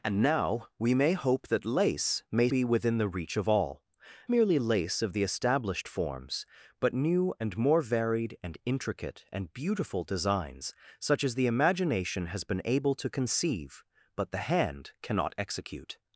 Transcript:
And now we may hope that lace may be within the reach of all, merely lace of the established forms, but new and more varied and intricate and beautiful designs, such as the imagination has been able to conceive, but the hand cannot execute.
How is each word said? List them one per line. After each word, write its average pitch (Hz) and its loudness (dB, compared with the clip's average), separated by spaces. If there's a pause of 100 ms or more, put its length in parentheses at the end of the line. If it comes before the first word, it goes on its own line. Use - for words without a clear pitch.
And 104 2
now 113 2 (120)
we 120 4
may 143 4
hope 131 2
that - 2
lace 123 0
may 120 4
be 127 2
within 117 2
the 107 2
reach 87 -4
of 101 0
all, 92 2 (460)
merely 220 4
lace 110 0
of 98 -2
the 98 2
established 120 -2
forms, 69 -6 (340)
but 127 2
new 175 0
and 104 -2
more 143 4
varied 113 0
and 85 -8
intricate 113 -4
and 95 -6
beautiful 160 -4
designs, 85 -2 (260)
such - 0
as 120 -2
the 127 2
imagination 123 0
has 90 -6
been 92 -2
able 135 0
to - -4
conceive, 120 -4 (320)
but 98 -4
the - -6
hand 90 -2 (100)
cannot 92 -2
execute. - -10 (160)